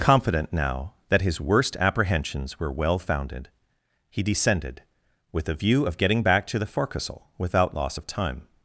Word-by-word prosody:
Confident, 110 - +4
now, 70 - -3 0.2
that 100 - +5
his 90 -4 -1
worst - - +3
apprehensions 65 -1 0
were - - -3
well 80 +3 0
founded, 80 -6 -5 0.6
he 100 - -3
descended, 100 - +1 0.5
with 80 - -4
a 80 - -1
view 115 - +3
of 85 - -2
getting 105 +5 +3
back 95 0 +5
to 115 - -2
the 105 - -3
forecastle - - -5
without 90 -1 +1
loss 70 -3 -4
of - - -11
time. - - -5
90 Hz, 165 wpm, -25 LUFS, 75-105 Hz, 0.6 s, that